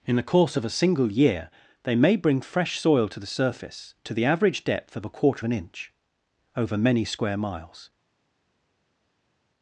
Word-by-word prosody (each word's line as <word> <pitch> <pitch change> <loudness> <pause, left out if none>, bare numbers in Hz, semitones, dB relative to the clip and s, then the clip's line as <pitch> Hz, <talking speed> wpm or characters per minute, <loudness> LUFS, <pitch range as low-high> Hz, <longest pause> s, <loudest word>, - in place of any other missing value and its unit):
In 125 - 0
the 120 - +1
course 175 -3 +3
of 140 - -2
a - - -4
single 160 - +1
year 100 - +2 0.3
they 125 -3 -1
may 195 - +5
bring 150 - +1
fresh 175 +5 -3
soil 140 -9 +3
to 110 - -13
the 100 - -13
surface 130 +4 -5
to - - -8
the 115 - 0
average 170 +6 +2
depth - - -4
of - - -9
a - - -8
quarter 140 -5 0
an 115 - -1
inch 105 -8 -8 0.6
over 110 -3 -2
many 115 +1 +2
square 100 +1 -4
miles. 85 -6 -9
120 Hz, 175 wpm, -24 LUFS, 105-150 Hz, 0.6 s, may